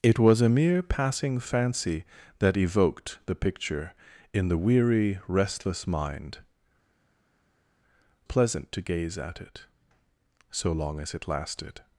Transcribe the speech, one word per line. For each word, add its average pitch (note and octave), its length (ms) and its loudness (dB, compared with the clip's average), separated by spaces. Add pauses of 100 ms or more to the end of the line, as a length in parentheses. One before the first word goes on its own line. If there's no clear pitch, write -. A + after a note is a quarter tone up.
It A2+ 140 6
was A2 240 8
a A#2 80 6
mere E3 320 4
passing C3+ 580 -2
fancy A#2+ 640 -2 (340)
that F#2+ 180 4
evoked F#2 720 2
the F#2 80 -2
picture D#2+ 580 -4 (400)
in F#2 140 0
the E2+ 100 2
weary, A2 680 2
restless F#2+ 580 -2
mind, D2 540 -6 (1800)
pleasant A2+ 480 -2
to G2 100 -8
gaze E2+ 340 -4
at D#2+ 240 -10
it, - 260 -20 (840)
so - 220 -2
long D2+ 280 -4
as D2 140 -10
it - 140 -10
lasted. D2+ 540 -8 (160)